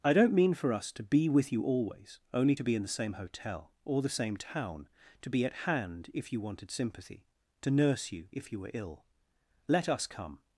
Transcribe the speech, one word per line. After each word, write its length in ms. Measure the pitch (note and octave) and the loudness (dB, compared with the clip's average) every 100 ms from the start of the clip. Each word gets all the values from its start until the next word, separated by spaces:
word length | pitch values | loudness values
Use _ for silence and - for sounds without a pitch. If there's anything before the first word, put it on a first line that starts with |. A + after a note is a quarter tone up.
I 100 | C#3+ | 6
don't 200 | D#3+ A#3 | 6 6
mean 220 | F#3+ F#3 | 6 4
for 180 | E3+ C3+ | 4 0
us 180 | G#2+ - | -2 -4
to 100 | - | -12
be 260 | A2 D3 D#3+ | 2 4 6
with 220 | C#3+ C3+ | 4 4
you 120 | A2+ | 0
always, 560 | C3 B2+ G#2 - - - _ | 2 0 -2 -6 -18 -20 _
only 220 | B2 C3+ | 2 4
to 100 | C#3 | 4
be 120 | A#2+ | 2
in 80 | A2+ | 0
the 60 | G2 | 0
same 260 | - A2 | -4 -4
hotel, 580 | G2 F#2+ - - E2+ D#2+ _ | -6 -10 -10 -8 -8 -10 _
or 180 | - C#3 | -2 0
the 80 | C3+ | 0
same 280 | - A2+ G2+ | -2 -4 -4
town, 500 | - D#3+ G#2+ D#2 D2 _ - _ | -8 -8 -6 -8 -14 _ -20 _
to 60 | C3 | -4
be 160 | B2+ | 0
at 200 | A#2+ - | 0 -2
hand 440 | - D3+ F#2 E2+ E2+ | -2 -2 -4 -10 -10
if 180 | - - | -10 -6
you 80 | A#2+ | -6
wanted 320 | G#2+ G2 G2 | -6 -10 -10
sympathy, 540 | - A#2+ - - - _ _ _ _ | -4 -4 -6 -18 -20 _ _ _ _
to 80 | C#3+ | 0
nurse 420 | C#3 D3 B2 - | 4 4 2 -4
you 140 | E2+ E2 | -12 -10
if 220 | C#3 - | -12 -8
you 80 | G#2+ | -8
were 100 | F#2+ | -8
ill. 320 | A#2+ F#2+ D2+ _ _ _ _ _ _ - | -8 -8 -12 _ _ _ _ _ _ 0
Let 220 | E3+ E3+ | 2 2
us 180 | C3 - | -4 -4
come.' 320 | - E2 C#2+ _ | -10 -12 -14 _